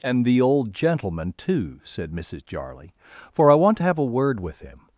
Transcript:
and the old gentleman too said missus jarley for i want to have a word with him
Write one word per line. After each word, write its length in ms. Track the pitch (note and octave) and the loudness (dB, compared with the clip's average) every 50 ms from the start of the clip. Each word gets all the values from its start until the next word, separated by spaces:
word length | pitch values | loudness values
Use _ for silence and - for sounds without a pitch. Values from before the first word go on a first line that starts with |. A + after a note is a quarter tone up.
| - | -2
and 220 | B2+ B2 B2 A#2+ | 0 0 2 2
the 160 | B2 B2 B2 | 4 4 4
old 320 | B2+ C3 C#3 C#3+ B2+ G#2+ F#2+ | 4 4 2 2 0 -2 -6
gentleman 600 | - D3+ D#3+ E3+ D3+ - F#2+ E2 E2 D#2+ F2+ - | -2 0 0 0 0 -4 -6 -6 -4 -6 -8 -8
too 460 | - - - F#3+ D3+ F#2+ D2 B1+ C#2+ _ | -6 -4 -2 -2 -2 -2 -6 -10 -16 _
said 280 | - - - F2 D#2 | -14 -10 -10 -8 -8
missus 300 | D#2+ E2+ E2 - - C#2+ | -8 -10 -10 -10 -12 -14
jarley 540 | _ - D#2 D2+ C2+ C2 C2 C2 C#2+ F#2 _ _ _ - - - - - | _ -10 -10 -10 -10 -10 -14 -16 -20 -20 _ _ _ -20 -20 -20 -20 -8
for 200 | _ - D#3 C#3+ | _ 4 6 6
i 40 | D3 | 8
want 220 | D3+ F3 G#3 A3 | 8 6 4 2
to 60 | - | 2
have 180 | F3 F3+ F3 D#3 | 0 -2 0 0
a 60 | C#3+ | -2
word 340 | B2+ A#2 B2+ C#3 C#3 B2+ G#2 | -2 0 0 0 0 -2 -4
with 220 | F2 D#2+ D#2 _ | -6 -10 -10 _
him 260 | - C2+ C2 - _ _ _ | -18 -20 -20 -20 _ _ _